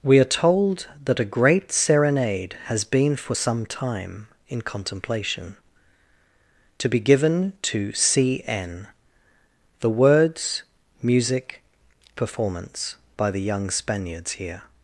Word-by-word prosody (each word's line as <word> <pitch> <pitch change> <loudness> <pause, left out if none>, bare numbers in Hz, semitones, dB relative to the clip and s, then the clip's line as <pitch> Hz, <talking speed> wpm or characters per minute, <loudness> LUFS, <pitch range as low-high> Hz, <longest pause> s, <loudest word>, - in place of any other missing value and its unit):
We 135 -1 +8
are 130 - +4
told 185 +2 +2 0.2
that 130 -1 +1
a 110 -4 -2
great 145 +10 +4
serenade 130 - +2
has 110 -2 -1
been 135 +6 +2
for 130 - -6
some 115 -2 -1
time 105 -4 -7 0.2
in 120 - -7
contemplation, 100 +1 -6 1.2
to - - -1
be 120 - 0
given 155 - +4
to 105 -2 -2
C 130 +2 +3
n, 95 -2 -6 0.9
the 115 - +2
words, 145 +8 +4 0.4
music, 125 +1 0 0.5
performance 95 -6 -5 0.2
by 105 -1 0
the 100 0 -5
young 100 -1 -4
Spaniards 90 -4 -4
here. - - -10
120 Hz, 115 wpm, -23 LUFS, 100-140 Hz, 1.2 s, We